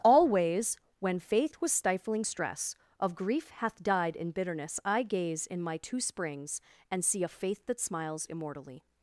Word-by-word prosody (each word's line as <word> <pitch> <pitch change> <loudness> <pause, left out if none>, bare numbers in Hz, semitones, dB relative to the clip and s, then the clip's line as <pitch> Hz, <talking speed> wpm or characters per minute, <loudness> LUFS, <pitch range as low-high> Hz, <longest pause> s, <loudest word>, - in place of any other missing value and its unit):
Always 220 - +7 0.2
when 185 -1 0
Faith 225 - +1
was 335 -2 +2
stifling 215 +2 +2
stress 210 - -2 0.3
Of 190 -3 +1
grief 225 - -1
hath 225 -6 -4
died 175 -5 +2
in 170 +1 -4
bitterness, 165 -4 -3
I 210 +5 +3
gaze 175 -8 -1
in 180 -1 -6
my 165 -2 -3
two 250 +9 -5
springs 150 - -3 0.3
and 185 -2 0
see 195 0 +5
A 175 - 0
Faith 200 +4 -4
that 245 -1 -2
smiles 160 -1 -2
immortally. 145 -5 -9
185 Hz, 165 wpm, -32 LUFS, 165-215 Hz, 0.3 s, Always